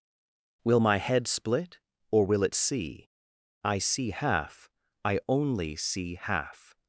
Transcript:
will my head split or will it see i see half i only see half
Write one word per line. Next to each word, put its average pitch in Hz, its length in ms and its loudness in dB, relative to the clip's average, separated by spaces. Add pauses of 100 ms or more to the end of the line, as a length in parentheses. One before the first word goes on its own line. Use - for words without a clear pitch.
(640)
will 117 180 4
my 104 180 4
head 123 280 0
split 143 520 -4 (320)
or 107 140 6
will 101 180 2
it 92 120 0
see - 520 -4 (580)
i 104 140 0
see 113 320 -4
half 92 580 -4 (340)
i 101 240 0
only 123 480 0
see 87 420 -6
half - 580 -6 (140)